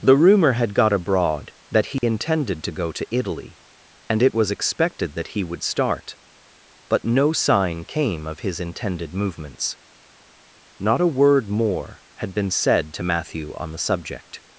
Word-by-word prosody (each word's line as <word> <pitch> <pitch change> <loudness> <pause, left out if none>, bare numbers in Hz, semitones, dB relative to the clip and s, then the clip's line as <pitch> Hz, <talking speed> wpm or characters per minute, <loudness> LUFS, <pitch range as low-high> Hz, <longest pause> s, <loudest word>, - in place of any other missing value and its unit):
The 135 +1 +8
rumor 170 -3 +7
had 120 -3 -1
got 110 -1 +4
abroad 90 -5 0 0.2
that 110 -1 +3
he 135 -3 -1
intended 115 - -1
to - - -3
go 85 -3 -4
to - - -5
Italy, 125 +2 -4 0.5
and 110 +1 +2
it 130 - +5
was 110 -2 +2
expected 100 -6 -1
that 85 +6 -6
he 100 - 0
would 85 -1 -8
start, - - -1 0.7
but - - +1
no 135 +6 +3
sign 90 - +2
came 105 - -2
of 80 0 -8
his 90 -1 -4
intended 85 -2 -5
movements; 85 -9 -4 1.0
not 110 - +2
a 175 -5 +2
word 140 -4 +5
more 105 -1 -2
had 95 - -7
been 100 -1 -1
said 80 -3 +2
to - - -6
Matthew 85 -3 -3
on 80 0 -7
the 80 - -10
subject. 75 - -4
100 Hz, 165 wpm, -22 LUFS, 85-125 Hz, 1.0 s, The